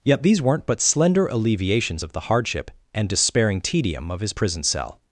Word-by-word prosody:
Yet 140 Hz, 0 st, +2 dB
these 200 Hz, +1 st, +4 dB
weren't 135 Hz, +4 st, 0 dB
but -, -, -2 dB
slender 180 Hz, +4 st, +4 dB
alleviations 110 Hz, -, -1 dB
of 80 Hz, -2 st, -10 dB
the -, -, -8 dB
hardship -, -, -2 dB, 0.2 s
and 105 Hz, -1 st, -2 dB
despairing 100 Hz, +1 st, +2 dB
tedium 90 Hz, -, -3 dB
of 90 Hz, -, -7 dB
his 105 Hz, -2 st, -4 dB
prison 85 Hz, -8 st, -3 dB
cell. -, -, -2 dB
110 Hz, 190 wpm, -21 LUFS, 95-140 Hz, 0.2 s, these